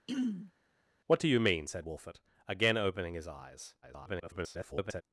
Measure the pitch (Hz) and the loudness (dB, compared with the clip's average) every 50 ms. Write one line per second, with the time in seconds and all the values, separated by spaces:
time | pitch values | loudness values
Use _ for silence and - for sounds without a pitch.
0 | _ - 262 269 254 233 202 180 208 180 _ _ _ _ _ _ _ _ _ _ | _ -4 -2 0 0 0 0 -2 -8 -12 _ _ _ _ _ _ _ _ _ _
1 | _ - 160 - - 160 131 117 113 104 90 80 76 73 - 90 78 80 78 73 | _ 2 2 4 6 4 4 6 6 6 4 4 0 -6 -8 -8 -6 -8 -10 -10
2 | - - - - _ _ _ _ _ - 101 95 110 113 110 113 101 98 92 98 | -12 -16 -16 -18 _ _ _ _ _ -8 0 4 6 6 6 6 4 2 2 0
3 | 90 85 85 85 78 82 76 67 67 65 65 64 - - _ _ - - - 69 | -4 -4 -4 -6 -8 -8 -12 -12 -14 -16 -16 -16 -18 -18 _ _ -20 -18 -16 -16
4 | 69 - 101 87 - - 80 87 82 - - 90 92 - - - 98 107 101 90 | -8 -6 -6 -6 -6 -8 -6 -6 -6 -4 -6 -10 -10 -4 -4 -4 -4 -4 -6 -8
5 | - _ | -8 _